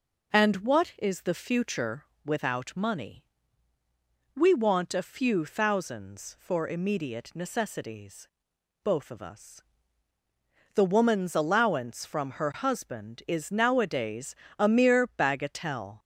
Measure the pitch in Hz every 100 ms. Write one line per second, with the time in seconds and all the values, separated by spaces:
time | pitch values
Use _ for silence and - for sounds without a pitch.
0 | _ _ _ 214 214 190 220 294 359 -
1 | 202 180 - 170 - 247 240 - 117 120
2 | _ _ 147 151 135 123 123 180 220 190
3 | 104 101 _ _ _ _ _ _ _ _
4 | _ _ _ - 349 320 220 180 175 185
5 | - - 254 196 151 - 214 202 - 113
6 | 98 101 - - _ 175 160 170 190 202
7 | 147 113 - 165 175 240 208 - 113 107
8 | 101 - - _ _ _ _ _ 214 165
9 | - 113 87 104 - - _ _ _ _
10 | _ _ _ _ _ _ _ - 190 208
11 | 233 208 180 165 156 202 233 147 120 -
12 | - 160 139 - 151 - 269 247 - 117
13 | 104 117 - 165 151 208 233 262 196 139
14 | 110 110 139 - - - 208 226 254 247
15 | 247 - 143 139 143 - 165 127 98 104